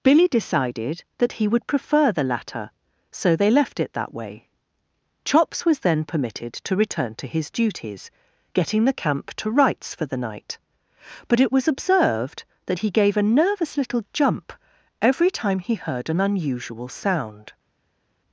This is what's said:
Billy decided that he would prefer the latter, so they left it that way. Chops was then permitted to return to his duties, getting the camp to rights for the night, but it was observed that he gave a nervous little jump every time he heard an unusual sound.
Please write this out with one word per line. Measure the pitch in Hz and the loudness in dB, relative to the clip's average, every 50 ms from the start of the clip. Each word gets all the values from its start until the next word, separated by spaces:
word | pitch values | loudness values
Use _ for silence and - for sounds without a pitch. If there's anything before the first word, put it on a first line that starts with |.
| _ | _
Billy | 262 285 311 359 | 6 6 6 6
decided | 349 - 233 - - - 147 131 123 - 113 110 127 165 - - _ _ - | 4 2 0 0 0 0 0 0 0 -4 -4 -4 -4 -4 -6 -10 _ _ -2
that | 247 240 - | -2 -2 0
he | - 220 | -2 0
would | 208 214 240 _ | 2 2 0 _
prefer | - - 269 - - - 302 302 247 | -2 -4 -4 0 2 2 4 4 2
the | 180 160 139 | 2 0 0
latter, | 127 123 - - - - 120 104 - _ _ _ _ _ _ _ _ | -2 -2 -4 -4 -8 -8 -8 -10 -10 _ _ _ _ _ _ _ _
so | - - - 185 165 | -16 0 2 2 4
they | 160 202 208 | 4 4 4
left | 233 285 277 - - - | 4 4 2 2 -2 -4
it | 147 - _ | -4 -4 _
that | 123 107 - | -6 -6 -6
way. | - 117 113 104 107 - _ _ _ _ _ _ _ _ _ _ _ _ _ _ _ _ _ | -8 -10 -10 -10 -12 -14 _ _ _ _ _ _ _ _ _ _ _ _ _ _ _ _ _
Chops | - - 311 339 _ - - - | 2 4 4 4 _ -2 -2 0
was | 339 302 - | 0 0 2
then | - 180 160 151 160 | 2 0 0 0 -2
permitted | - - 156 131 113 - - 120 120 - | -2 -2 -2 -2 -2 -4 -8 -10 -10 -10
to | - _ - 190 | -10 _ -2 0
return | 185 214 - - 170 131 110 - | 0 0 0 0 -2 -2 -2 -4
to | - - | -10 -10
his | 120 - 160 151 - | -4 -4 -4 -4 -4
duties, | - - 233 220 180 - - 110 101 95 - - _ _ _ _ _ _ _ _ _ | -2 0 0 0 -2 -4 -10 -10 -10 -10 -14 -20 _ _ _ _ _ _ _ _ _
getting | 185 180 - - 214 226 | -2 0 2 0 2 2
the | 262 262 | 2 0
camp | - - 160 143 139 - - - | 0 -2 -2 -2 -2 -4 -10 -14
to | - - 220 | -8 -6 0
rights | 220 277 277 196 - _ - - - | 2 2 2 2 2 _ -10 -16 -6
for | - 151 | -6 -6
the | 135 139 | -4 -4
night, | 127 127 113 107 110 _ - - _ _ _ _ _ _ _ _ _ - - - - - | -4 -4 -6 -8 -10 _ -16 -18 _ _ _ _ _ _ _ _ _ -20 -20 -20 -20 -2
but | _ 240 220 | _ 4 4
it | 262 - | 4 4
was | 262 269 - | 2 0 0
observed | 320 269 - - - 370 381 294 135 113 110 123 139 - - - _ _ _ _ | 0 -4 -2 0 2 4 4 4 2 2 0 -4 -6 -8 -16 -20 _ _ _ _
that | - 185 180 | -4 -4 -2
he | - 214 | -2 0
gave | 180 220 202 202 196 | 2 2 2 4 2
a | 214 202 | 2 2
nervous | 208 226 269 330 392 415 - 339 - - | 2 4 4 2 2 0 -2 -4 -4 -2
little | 294 262 - - 240 202 _ | -4 -4 -2 -4 -4 -4 _
jump | - - 294 240 160 175 _ - - _ _ _ _ _ _ _ _ _ - | -2 0 0 0 0 -2 _ -16 -20 _ _ _ _ _ _ _ _ _ 2
every | 240 269 - 339 381 | 2 2 4 0 0
time | - - - 202 190 190 | 0 0 -2 -2 -2 -2
he | 180 - 233 | -2 -2 -4
heard | - - 165 135 123 123 - | -2 -2 -4 -4 -4 -2 -2
an | 160 175 | 0 0
unusual | 196 202 202 190 160 143 127 123 - - 117 113 123 | 0 0 0 -2 -2 -2 -4 -4 -6 -10 -10 -10 -10
sound. | 131 - - - 202 185 156 120 107 107 107 107 - - _ _ _ _ _ _ _ _ _ _ _ _ _ _ _ | -12 -12 -4 -2 0 0 0 -2 -6 -10 -14 -20 -20 -20 _ _ _ _ _ _ _ _ _ _ _ _ _ _ _